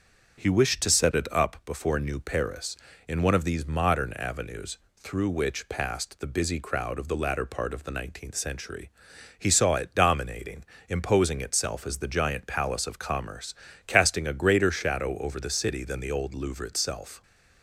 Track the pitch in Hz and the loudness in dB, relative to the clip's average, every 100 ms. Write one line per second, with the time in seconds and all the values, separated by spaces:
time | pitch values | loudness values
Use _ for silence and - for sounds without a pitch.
0 | _ _ _ - 101 90 - - - - | _ _ _ -2 4 6 6 4 2 4
1 | 85 76 69 82 69 - - 78 82 76 | 4 2 0 0 0 -2 -12 -4 0 0
2 | 73 69 - 82 57 - - - - - | -2 -4 -2 -2 -2 -4 -10 -12 -18 -20
3 | - 82 90 98 82 82 73 80 87 76 | -6 2 4 4 2 -2 0 2 2 2
4 | 65 - 62 64 60 57 - - _ _ | 0 -4 -6 -6 -8 -10 -10 -14 _ _
5 | - 95 101 82 69 - - - 65 58 | -6 0 0 2 0 -2 -8 -6 -4 -6
6 | - - 71 71 82 82 - 67 58 65 | -10 -8 -4 -2 0 -2 -4 -4 -4 -6
7 | 71 78 71 67 65 - 60 65 - 67 | -4 -2 -2 -2 -4 -4 -6 -6 -8 -8
8 | 64 - 71 - - 69 - - - _ | -8 -12 -10 -6 -6 -8 -10 -12 -14 _
9 | - - - - 101 - 95 69 62 - | -20 -20 -20 -4 2 4 4 2 0 4
10 | 87 78 62 58 60 - - - - 87 | 6 4 -2 -8 -12 -14 -18 -20 -4 -4
11 | - 101 85 69 62 - 65 55 - 69 | 4 4 4 0 -2 -2 -2 -6 -8 -6
12 | 71 82 76 67 - - 69 58 - - | -2 0 0 -2 -6 -2 -2 -2 -4 -6
13 | - 73 55 50 - - - - - 101 | -4 -4 -4 -12 -14 -14 -20 -20 4 6
14 | 90 - 78 67 92 98 98 - 78 67 | 6 2 -2 2 6 6 4 2 -2 -2
15 | 65 65 71 67 69 - - 64 62 67 | -2 -2 -4 -4 -4 -2 -2 -4 -6 -6
16 | 65 71 67 65 69 64 57 - - 57 | -4 -4 -4 -4 -6 -6 -6 -4 -4 -4
17 | 50 - _ _ _ _ | -12 -18 _ _ _ _